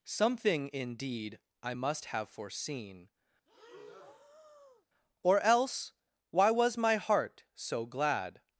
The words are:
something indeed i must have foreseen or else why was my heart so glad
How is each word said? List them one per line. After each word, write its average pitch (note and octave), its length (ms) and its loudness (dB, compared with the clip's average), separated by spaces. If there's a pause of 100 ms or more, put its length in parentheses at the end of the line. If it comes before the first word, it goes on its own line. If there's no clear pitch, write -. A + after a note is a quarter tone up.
something G3+ 680 0
indeed A#2+ 640 -6 (220)
i B2 140 -4
must C3 340 -4
have A2 220 -4
foreseen G2+ 800 -10 (2250)
or F#3+ 180 4
else A#3+ 520 2 (380)
why G3 200 6
was A#3 260 2
my A3+ 200 2
heart F3 480 0 (100)
so A#2 300 -4
glad A#2+ 560 -2 (180)